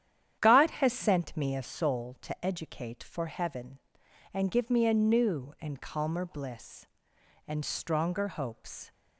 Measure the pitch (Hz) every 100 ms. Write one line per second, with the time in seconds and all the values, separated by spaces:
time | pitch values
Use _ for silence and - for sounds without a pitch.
0 | _ _ _ _ 220 247 311 - 254 -
1 | - 185 170 - 139 135 - - 156 123
2 | 120 127 - - 185 185 - - 120 120
3 | - - 165 - 175 127 123 131 _ _
4 | _ - - 196 190 233 226 240 226 220
5 | 214 233 233 156 135 - 151 139 - 156
6 | 156 170 180 147 135 120 - - - _
7 | _ _ _ _ - 151 147 - - 156
8 | 170 180 202 - 127 113 - - - _
9 | _